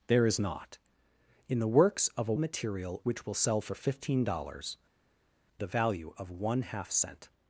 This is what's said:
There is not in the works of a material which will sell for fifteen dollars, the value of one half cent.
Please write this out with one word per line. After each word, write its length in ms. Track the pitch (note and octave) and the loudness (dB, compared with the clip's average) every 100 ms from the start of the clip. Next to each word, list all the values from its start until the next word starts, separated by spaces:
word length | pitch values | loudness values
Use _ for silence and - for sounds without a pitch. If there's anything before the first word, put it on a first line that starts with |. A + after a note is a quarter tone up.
| - | 4
There 180 | A#2+ | 6
is 140 | A2+ G#2 | 6 2
not 400 | G2+ C#2+ - - _ _ _ _ _ _ - | -2 -4 -10 -20 _ _ _ _ _ _ -4
in 120 | B2 | 0
the 80 | A2 | 6
works 400 | A#2+ F#3+ - - - | 6 6 4 -4 -2
of 120 | A2 | -2
a 40 | A2+ | 0
material 640 | D#3+ - A2+ F#2+ F2+ F2+ | -2 -4 -4 -4 -6 -4
which 200 | A#2+ A#2 | -2 -2
will 100 | - | -4
sell 260 | G2+ - G#2+ | -2 2 0
for 140 | - | -2
fifteen 480 | G2 - - - C3 | -4 -4 -4 -2 0
dollars, 540 | A2 E2 C#2+ C#2+ - - _ _ _ _ _ _ _ - | 0 -2 -6 -10 -12 -14 _ _ _ _ _ _ _ -8
the 80 | F#2 | -4
value 460 | A#2+ A2+ F#2 D#2 - | 0 2 0 -6 -12
of 120 | F2+ | -12
one 340 | F2 G#2+ B2 | -4 -2 -2
half 280 | A#2+ G#2+ F#2+ | -2 -8 -4
cent. 380 | - - - - _ | -4 -4 -8 -20 _